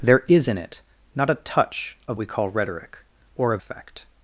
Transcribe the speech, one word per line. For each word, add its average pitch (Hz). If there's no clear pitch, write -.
There 127
is 170
in 107
it -
not 139
a 151
touch -
of 110
we 107
call 101
rhetoric, 95
or 120
of 104
effect. -